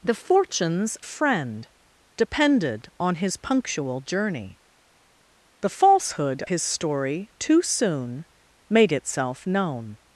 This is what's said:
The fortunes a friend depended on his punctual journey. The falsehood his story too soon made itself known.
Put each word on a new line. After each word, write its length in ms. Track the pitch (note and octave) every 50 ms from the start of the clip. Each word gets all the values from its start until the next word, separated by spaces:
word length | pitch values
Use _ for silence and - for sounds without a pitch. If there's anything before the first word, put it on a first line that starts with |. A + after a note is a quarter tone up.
| -
The 120 | G#3 A#3
fortunes 800 | - - - F4+ G4 F#4+ - - - F#3 E3 E3 F3+ G#3 A3 - -
a 40 | -
friend 640 | - - - D#4 C#4+ B3 F3 C3+ B2 A2 G#2+ A2+ _ _ _ _ _ _ _ _ _ _
depended 720 | - A3+ - - - D4 D4 C#4+ A#3+ E3+ C3+ G#2+ G#2+ - - _ _
on 160 | F3 F3+ F3+
his 200 | D#3 G3 F#3+ -
punctual 680 | - - - C4 C4 - - - D#3+ C#3+ C3 B2+ C3+
journey. 580 | C3+ - F3+ F#3+ G#3 G#3+ F3 B2+ G2 F#2+ F#2 _ _ _ _ _ _ _ _ _ _ _ _ _ _ _ _ _ _ _ _ _
The 120 | - G3 -
falsehood 720 | - F#4+ G4 G4 F#4+ - - - - D3 C#3 C3 C3+ -
his 180 | - F#3 D#3+ -
story 680 | - - - - D#3 D3 C#3 C3+ C3+ D3 F3 G3+ _ _ _
too 240 | - - D#4 E4+
soon 640 | F4 - - - B3+ G3 D#3 C#3 B2 A#2+ A#2+ C#3 E3 _ _ _ _ _ _ _ _ _
made 220 | G#3 A3+ A3 F3
itself 560 | D#3+ B2+ _ - - D3 C3 B2+ B2+ - -
known. 520 | F#3+ F#3 G3 F#3+ E3+ C3+ A#2+ A2+ G#2+ G#2 - _ _ _